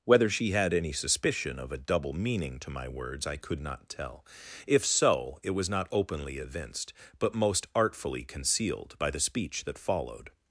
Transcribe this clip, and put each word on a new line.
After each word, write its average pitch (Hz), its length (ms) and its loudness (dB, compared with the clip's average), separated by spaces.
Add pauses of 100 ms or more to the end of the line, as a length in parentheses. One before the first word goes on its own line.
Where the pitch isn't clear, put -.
Whether 117 260 8
she 101 220 0
had 95 220 2
any 82 200 0
suspicion 73 640 0
of 64 120 -8
a 71 60 -4
double 71 360 0
meaning 87 460 -2
to - 120 -10
my 65 160 -8
words, 64 400 -6
I 73 100 -6
could 73 240 -6
not 69 260 -8
tell. - 380 -10 (400)
If - 180 6
so, 71 600 4
it 90 80 -2
was 92 180 0
not 95 220 0
openly 76 460 0
evinced, 65 540 -8 (280)
but 107 160 2
most 104 400 2
artfully 82 480 2
concealed 67 760 -2
by 73 140 0
the 73 80 -6
speech - 460 -2
that 71 120 -6
followed. 60 540 -4 (180)